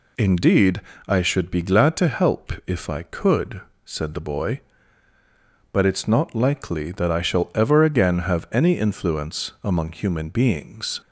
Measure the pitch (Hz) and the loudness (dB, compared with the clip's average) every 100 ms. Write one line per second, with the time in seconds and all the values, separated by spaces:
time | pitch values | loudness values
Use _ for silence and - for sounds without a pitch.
0 | _ - 101 90 139 190 95 90 - - | _ 0 2 4 4 6 4 2 -10 -20
1 | - 95 90 95 87 87 90 98 143 - | -2 0 2 -2 -2 -4 2 4 4 2
2 | 170 - 170 - - - - 87 - 76 | -2 2 0 0 -6 -8 -4 -6 -4 -8
3 | 87 - 196 120 - 92 - _ - - | -8 -2 0 0 -2 -10 -16 _ -16 -8
4 | 80 78 78 71 85 135 _ _ _ _ | -6 -6 -6 -4 -4 -4 _ _ _ _
5 | _ _ _ _ _ _ _ 98 95 95 | _ _ _ _ _ _ _ 0 2 0
6 | - 117 160 110 127 143 - 80 76 92 | 0 0 0 0 0 -2 -6 -6 -4 -4
7 | 87 85 90 - 87 - 113 151 156 143 | -2 0 0 -2 0 0 2 4 4 4
8 | 92 87 85 85 - 117 170 180 107 - | 2 2 0 -2 -2 0 2 2 -2 0
9 | 90 78 76 - - _ 107 87 80 - | -2 -2 -4 -8 -12 _ -2 -2 -2 -4
10 | 101 82 80 101 127 78 - 110 - - | -4 -2 -4 0 2 0 -6 -12 -10 -10
11 | _ | _